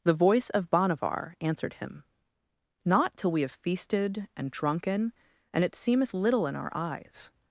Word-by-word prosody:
The 170 - +6
voice 195 +10 +5
of 195 -4 0
Bhanavar 170 -1 +1
answered 160 -1 -2
him, - - -12 0.8
'Not 185 +2 +4
till 180 -4 0
we 160 -2 +2
have 130 -2 -3
feasted 200 +3 -2
and 135 0 -5
drunken, 190 - -1 0.4
and 165 - +3
it 180 - -1
seemeth 250 -1 +1
little 225 +7 +3
in - - -4
our - - -6
eyes. - - -7
185 Hz, 160 wpm, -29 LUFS, 165-205 Hz, 0.8 s, The